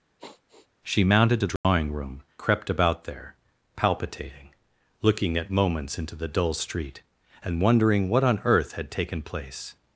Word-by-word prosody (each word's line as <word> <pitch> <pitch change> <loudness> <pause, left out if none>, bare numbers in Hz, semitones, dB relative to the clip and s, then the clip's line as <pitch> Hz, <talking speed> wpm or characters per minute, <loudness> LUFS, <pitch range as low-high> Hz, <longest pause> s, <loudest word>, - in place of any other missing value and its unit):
She 105 - +2
mounted 110 +5 +5
to 100 - 0
drawing 85 -4 0
room 70 -2 -9 0.2
crept - - 0
about 85 -1 +1
there, - - -13 0.4
palpitating, 70 +1 -3 0.5
looking 105 -6 +2
at 85 +4 -3
moments 85 -8 0
into 80 0 -7
the 80 0 -6
dull 80 0 -1
street 75 -4 -5 0.4
and 85 -2 -4
wondering 110 -3 +4
what 130 +5 +3
on 120 -5 +2
earth - - +3
had - - -8
taken - - -4
place. - - -9
85 Hz, 145 wpm, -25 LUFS, 80-105 Hz, 0.5 s, mounted